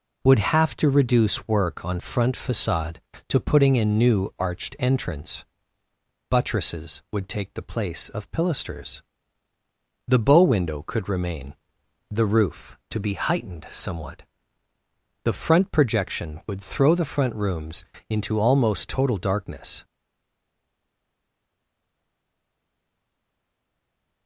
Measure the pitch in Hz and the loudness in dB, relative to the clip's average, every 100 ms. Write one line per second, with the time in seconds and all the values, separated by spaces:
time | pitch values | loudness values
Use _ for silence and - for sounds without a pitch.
0 | _ _ 131 131 - 160 160 - 151 139 | _ _ 4 4 4 2 2 2 2 4
1 | 123 123 110 - - 107 90 - 90 90 | 4 4 4 0 0 0 0 -4 -6 -6
2 | - - 120 127 - 123 - 85 80 82 | -2 0 0 -2 -2 0 0 0 -2 -8
3 | _ - _ 135 - 147 139 127 107 107 | _ -20 _ 0 4 4 4 4 2 4
4 | 123 104 95 - 92 90 - - 127 131 | 4 4 0 -2 -4 -4 -10 -4 0 0
5 | - 73 - - - _ _ _ _ _ | -2 -6 -8 -12 -14 _ _ _ _ _
6 | _ _ _ 127 - 104 - 82 80 - | _ _ _ 0 0 -2 -2 -4 -8 -10
7 | _ 104 92 104 98 - - 117 98 80 | _ -6 -4 -6 -4 -10 -8 -4 -4 -4
8 | - - - - 175 147 - 73 71 - | -6 -8 -6 -2 -2 -2 -6 -10 -10 -12
9 | _ _ _ _ _ _ _ _ _ _ | _ _ _ _ _ _ _ _ _ _
10 | - 123 110 151 185 104 87 76 - 113 | 0 2 6 6 6 2 0 -4 -4 -6
11 | 98 92 90 78 69 - _ _ _ _ | -2 -2 -2 -4 -10 -14 _ _ _ _
12 | _ 107 107 110 98 - - - _ 107 | _ -2 2 4 2 -2 -20 -20 _ -4
13 | 101 - - 175 107 82 - - - 85 | -4 -4 -2 -2 -4 -12 -8 -6 -4 -6
14 | 69 - - _ _ _ _ _ _ _ | -8 -12 -20 _ _ _ _ _ _ _
15 | _ _ 117 - - 165 196 - 120 110 | _ _ -4 -4 2 2 4 2 2 0
16 | 92 - 82 78 - 98 - - 139 175 | -2 -6 -8 -8 -8 -10 -8 2 2 2
17 | 160 - 131 110 101 85 78 80 - - | -2 -2 -2 0 -2 -2 -6 -10 -12 -20
18 | _ 107 - 107 110 139 113 98 - - | _ -2 0 2 4 4 2 0 -4 -2
19 | 135 98 98 101 - 76 - - - _ | 0 0 0 -2 -4 -10 -8 -8 -10 _
20 | _ _ _ _ _ _ _ _ _ _ | _ _ _ _ _ _ _ _ _ _
21 | _ _ _ _ _ _ _ _ _ _ | _ _ _ _ _ _ _ _ _ _
22 | _ _ _ _ _ _ _ _ _ _ | _ _ _ _ _ _ _ _ _ _
23 | _ _ _ _ _ _ _ _ _ _ | _ _ _ _ _ _ _ _ _ _
24 | _ _ | _ _